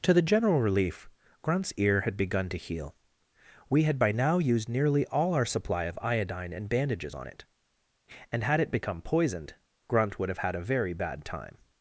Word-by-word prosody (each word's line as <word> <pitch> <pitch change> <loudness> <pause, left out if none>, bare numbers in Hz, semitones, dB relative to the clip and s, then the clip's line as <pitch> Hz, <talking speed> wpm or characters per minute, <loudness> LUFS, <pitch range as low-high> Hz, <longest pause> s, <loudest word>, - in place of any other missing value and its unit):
To 180 - +6
the 175 - +7
general 205 - +4
relief, 100 -4 0 0.3
Grunt's 180 +4 0
ear 100 -1 +4
had 100 - -3
begun 95 -1 -1
to 90 - -5
heal; 80 -3 -8 0.7
we 150 +4 +5
had 155 -3 +1
by 105 - +5
now 140 +11 +2
used 120 -9 +1
nearly 145 +3 +2
all 170 +4 +1
our 125 -4 +3
supply 85 -5 -2
of 85 0 -6
iodine 95 -6 -2
and 100 +3 -8
bandages 120 +2 -2
on 65 - -10
it, 65 - -15 0.9
and 115 0 -2
had 150 +7 +3
it 160 - +1
become 105 -8 -3
poisoned 130 - -1 0.3
Grunt 110 -3 +1
would 95 - -2
have 95 - -4
had 90 - -1
a 85 - -5
very 120 -3 -1
bad 85 - -6
time. - - -10
110 Hz, 195 wpm, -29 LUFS, 95-145 Hz, 0.9 s, the